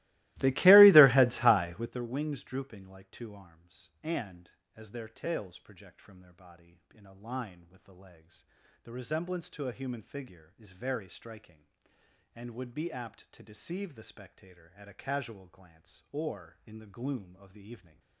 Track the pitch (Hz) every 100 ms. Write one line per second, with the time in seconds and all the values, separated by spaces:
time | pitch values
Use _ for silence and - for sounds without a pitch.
0 | _ _ _ - 135 131 180 202 202 156
1 | 131 127 120 - 123 101 87 87 117 123
2 | 117 135 156 139 - 131 131 104 95 95
3 | - - 113 101 90 80 87 - - _
4 | 156 160 101 87 90 _ _ - 107 117
5 | 113 - 160 160 98 - - 95 98 -
6 | - 92 90 87 90 85 85 87 _ 107
7 | 98 98 110 127 110 87 85 92 - 92
8 | 95 82 82 - - _ - _ - 123
9 | 120 156 175 180 - - 131 107 131 120
10 | - 143 123 87 78 - 104 92 123 123
11 | 92 - 117 110 - 78 73 _ _ _
12 | _ _ _ 117 120 117 127 123 165 135
13 | 117 - - - 107 107 - 185 196 123
14 | 110 - 95 - 98 87 82 98 101 101
15 | - 139 123 101 90 - 90 80 - -
16 | _ 143 160 104 85 - - 110 107 107
17 | 131 131 92 90 98 101 101 117 85 76
18 | _ _